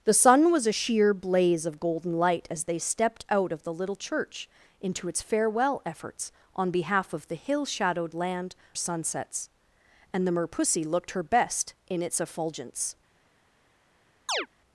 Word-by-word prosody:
The 215 Hz, -, +5 dB
sun 260 Hz, -, +10 dB
was 325 Hz, -8 st, +3 dB
a 220 Hz, -, +4 dB
sheer 210 Hz, -1 st, +4 dB
blaze 180 Hz, -3 st, +2 dB
of 150 Hz, -3 st, -6 dB
golden 170 Hz, 0 st, -2 dB
light 175 Hz, -1 st, +2 dB
as 165 Hz, -1 st, -3 dB
they 170 Hz, -1 st, -3 dB
stepped 225 Hz, +7 st, 0 dB
out 195 Hz, -4 st, +2 dB
of 165 Hz, -, -7 dB
the 170 Hz, -, -5 dB
little 190 Hz, +3 st, -5 dB
church 310 Hz, +8 st, -5 dB, 0.3 s
into 185 Hz, -2 st, -4 dB
its 165 Hz, -, -1 dB
farewell 225 Hz, +5 st, +1 dB
efforts -, -, -8 dB, 0.2 s
on 190 Hz, -1 st, 0 dB
behalf 190 Hz, +2 st, 0 dB
of 155 Hz, -4 st, -7 dB
the 165 Hz, -, -6 dB
hill 285 Hz, -, -2 dB
shadowed 175 Hz, -9 st, -1 dB
land 180 Hz, +1 st, -4 dB, 0.2 s
sunsets, 170 Hz, -3 st, -3 dB, 0.6 s
and 185 Hz, -2 st, 0 dB
the -, -, +1 dB
merpussy 175 Hz, -, +1 dB
looked 175 Hz, +3 st, -2 dB
her 185 Hz, -, -3 dB
best 235 Hz, +9 st, +2 dB
in 180 Hz, -2 st, -3 dB
its 170 Hz, +1 st, 0 dB
effulgence. 160 Hz, -6 st, -4 dB
180 Hz, 155 wpm, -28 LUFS, 170-210 Hz, 0.6 s, sun